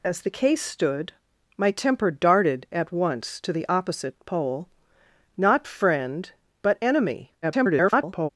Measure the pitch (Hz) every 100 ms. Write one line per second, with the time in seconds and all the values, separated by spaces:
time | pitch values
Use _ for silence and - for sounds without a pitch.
0 | 185 175 196 - 269 311 - - 151 139
1 | 175 _ _ _ _ - 202 196 269 262
2 | 196 139 175 190 170 131 - 170 160 175
3 | 180 127 - - - 165 - 180 185 165
4 | 135 _ - 175 135 135 - _ _ _
5 | _ _ _ - 196 277 - - 190 147
6 | 127 147 185 _ _ _ 202 202 240 294
7 | 190 117 - _ 160 254 247 147 190 247
8 | 170 185 156